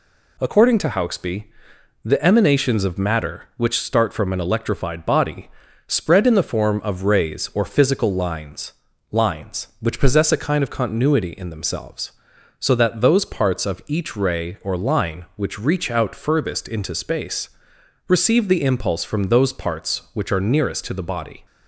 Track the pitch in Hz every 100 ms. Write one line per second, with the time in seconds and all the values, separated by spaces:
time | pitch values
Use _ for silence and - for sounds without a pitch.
0 | _ _ _ _ 127 208 247 226 143 98
1 | 87 - 90 95 - - - - _ _
2 | 110 139 160 226 185 143 - 110 95 90
3 | 98 110 82 85 - - 117 - - 120
4 | 113 - 95 92 87 113 - 98 85 82
5 | 82 147 98 - - - - _ _ -
6 | - 180 226 220 - 110 107 104 104 92
7 | 98 101 80 - - 104 98 - 131 135
8 | 110 92 90 80 76 73 - _ _ _
9 | _ 110 110 78 - - - _ 113 -
10 | 135 147 160 151 - 147 139 - 127 113
11 | 135 139 90 - 90 78 - 85 - -
12 | - _ _ _ _ _ - 120 117 110
13 | 123 190 - - 104 92 101 90 - 156
14 | 160 104 95 85 85 101 98 90 107 151
15 | 87 80 87 - 98 - 117 180 - 117
16 | 107 - - 156 110 110 - 110 98 -
17 | - 165 90 - - _ _ _ _ _
18 | - - - 233 196 180 135 127 104 82
19 | - 104 98 120 135 - 92 80 - -
20 | - 107 98 95 101 147 110 80 - 92
21 | 87 87 85 92 _ _